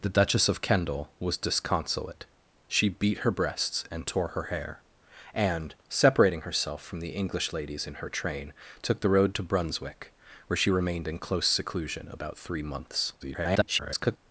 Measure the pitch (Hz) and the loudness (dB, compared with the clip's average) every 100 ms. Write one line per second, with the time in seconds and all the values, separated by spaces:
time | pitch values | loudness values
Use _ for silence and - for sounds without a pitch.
0 | 101 98 101 113 - 92 - 101 82 71 | 4 4 6 4 2 0 2 2 2 -4
1 | 85 _ 90 - 87 - - 87 - - | -6 _ -4 -2 -2 -2 0 -2 0 -6
2 | - - - _ _ _ _ - 107 92 | -6 -12 -18 _ _ _ _ 0 0 2
3 | 104 - 123 95 80 - - - - 82 | 0 2 0 2 -2 0 -4 -4 -6 -6
4 | - 95 85 - - 85 - - _ _ | 0 0 0 -2 -2 -4 -6 -12 _ _
5 | _ - - 110 101 82 76 - _ - | _ -20 -8 0 2 2 -4 -12 _ 6
6 | 139 135 101 80 87 - - 76 - 87 | 6 8 6 6 -4 -4 -4 -6 -8 -8
7 | 85 78 98 87 - 82 73 73 - 78 | -6 -2 -2 0 -2 -4 -4 -6 -6 -8
8 | - - - - 73 - - - - 110 | -8 -4 -4 -6 -8 -14 -20 -10 -2 2
9 | 101 95 98 98 90 95 82 - 69 - | 6 6 6 2 0 0 0 -4 -8 -12
10 | - _ - - - 85 - 92 90 85 | -18 _ -20 -20 -4 0 4 4 2 0
11 | 80 80 - 90 - - - 92 78 - | -4 -6 -2 0 2 0 -2 -4 -4 -8
12 | 65 - - - - 82 73 69 - - | -10 -8 -8 -10 -6 -4 -4 -6 -6 -4
13 | - - 67 67 82 92 - - - - | -4 -6 -10 -4 0 2 2 -2 -2 -2
14 | - - _ | -2 -4 _